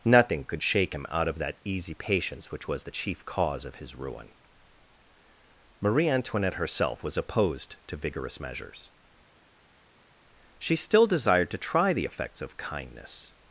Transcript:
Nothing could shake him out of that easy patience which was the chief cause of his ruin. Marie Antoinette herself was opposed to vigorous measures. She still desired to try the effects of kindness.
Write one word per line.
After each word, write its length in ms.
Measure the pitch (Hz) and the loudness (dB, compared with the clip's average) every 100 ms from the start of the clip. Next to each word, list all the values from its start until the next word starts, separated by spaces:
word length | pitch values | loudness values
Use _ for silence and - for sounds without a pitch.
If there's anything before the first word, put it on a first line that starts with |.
Nothing 420 | 113 123 117 80 | 8 8 8 -2
could 180 | 65 80 | -4 -2
shake 320 | - 104 90 | 0 2 0
him 120 | 76 69 | -2 -4
out 160 | 82 82 | 0 0
of 120 | 78 | -2
that 200 | 71 - | -6 -6
easy 300 | 101 95 87 | -6 -4 -6
patience 560 | 78 - 95 - 69 - | -10 0 0 0 -8 -10
which 180 | 73 - | -8 -6
was 160 | 71 | -6
the 80 | - | -6
chief 360 | - - 87 | -6 -6 -6
cause 400 | - - 80 69 | -6 0 0 0
of 120 | 69 - | -8 -12
his 180 | 67 | -14
ruin. 360 | 64 67 57 55 _ _ _ _ _ _ _ _ _ _ _ _ _ - _ | -8 -8 -10 -14 _ _ _ _ _ _ _ _ _ _ _ _ _ -20 _
Marie 280 | 101 120 165 | 2 4 4
Antoinette 460 | 131 123 104 95 | 2 0 0 0
herself 480 | 85 82 - 76 58 | 0 -2 0 0 -2
was 140 | 76 82 | -4 -4
opposed 600 | - 117 98 67 - - - | 0 2 2 0 -10 -14 -12
to 100 | 78 | -6
vigorous 440 | 76 69 64 - | -6 -6 -8 -8
measures. 500 | 65 64 - - - _ _ _ _ _ _ _ _ _ _ _ _ _ _ - - - | -8 -10 -12 -16 -18 _ _ _ _ _ _ _ _ _ _ _ _ _ _ -20 -20 -8
She 160 | - | 0
still 320 | 165 - 214 226 | 0 6 6 6
desired 440 | 170 110 90 87 | 4 6 6 4
to 80 | 101 | -2
try 340 | - 160 196 | 0 2 2
the 120 | 139 | 0
effects 360 | 73 - 65 - | -2 -4 -8 -6
of 160 | 67 - | -10 -8
kindness. 760 | - 73 65 57 - - - - _ | -8 -8 -10 -12 -6 -6 -6 -16 _